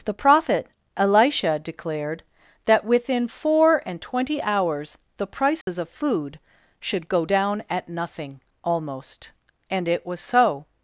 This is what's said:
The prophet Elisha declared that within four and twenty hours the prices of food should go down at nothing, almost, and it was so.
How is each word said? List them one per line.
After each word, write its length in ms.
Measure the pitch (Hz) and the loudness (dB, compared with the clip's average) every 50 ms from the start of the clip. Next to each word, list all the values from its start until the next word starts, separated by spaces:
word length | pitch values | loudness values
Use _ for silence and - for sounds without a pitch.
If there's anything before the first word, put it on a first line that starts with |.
| - | -6
The 80 | 220 | -8
prophet 560 | 202 - - 277 285 320 320 - 208 156 - _ _ _ _ _ _ | -8 0 4 6 6 6 4 2 -2 -2 -2 _ _ _ _ _ _
Elisha 640 | - 202 196 202 214 233 285 285 - - 170 156 151 | 0 0 4 6 6 6 6 2 0 0 0 0 0
declared 640 | 156 165 160 - - 170 156 151 147 147 160 170 _ _ _ _ _ _ _ _ _ | -4 -8 -12 -8 -8 -6 -4 -4 -4 -6 -6 -8 _ _ _ _ _ _ _ _ _
that 180 | - 220 - - | 2 2 2 4
within 440 | 214 240 240 240 - 254 247 240 | 2 0 0 2 0 -2 -2 -2
four 540 | 233 - - - 311 311 311 320 320 330 285 - | -4 -8 -4 0 2 4 6 6 6 4 2 0
and 140 | 185 180 165 | -6 -10 -10
twenty 420 | - - - 247 254 262 302 277 | -10 -6 -4 -4 -2 -2 -4 -4
hours 560 | - 208 208 202 185 170 151 147 151 - - _ _ _ _ | -2 -2 0 0 0 0 -2 -4 -6 -10 -14 _ _ _ _
the 100 | - 202 | -8 -8
prices 500 | 196 - - 269 277 320 320 - 185 170 | -8 -4 0 0 0 0 0 -4 -6 -6
of 120 | 175 170 - | -6 -8 -8
food 500 | - - 294 294 240 165 147 143 151 156 _ _ _ _ _ _ _ _ | -6 -4 -2 0 0 0 -2 -6 -12 -16 _ _ _ _ _ _ _ _
should 280 | - - - 180 165 | -6 -4 -4 -4 -2
go 180 | _ 190 175 160 | _ 0 0 2
down 400 | 151 196 196 196 202 202 208 - _ | 2 2 2 2 0 -2 -4 -4 _
at 180 | 175 185 - - | -6 -6 -4 -6
nothing, 520 | 170 170 170 165 - - 151 139 139 139 _ _ _ _ - | -6 -6 -6 -6 -8 -12 -12 -12 -12 -18 _ _ _ _ -2
almost, 680 | 170 170 165 156 147 135 131 - - - - - - _ _ _ _ _ _ _ _ | -2 -2 -2 -2 -6 -8 -10 -12 -16 -18 -18 -18 -20 _ _ _ _ _ _ _ _
and 180 | 185 185 175 | -4 -2 0
it 180 | 170 170 - _ | 0 -2 -2 _
was 140 | 175 180 170 | -8 -10 -8
so. 460 | - - - 247 247 202 147 139 147 _ _ _ | -8 0 2 4 4 4 0 -4 -10 _ _ _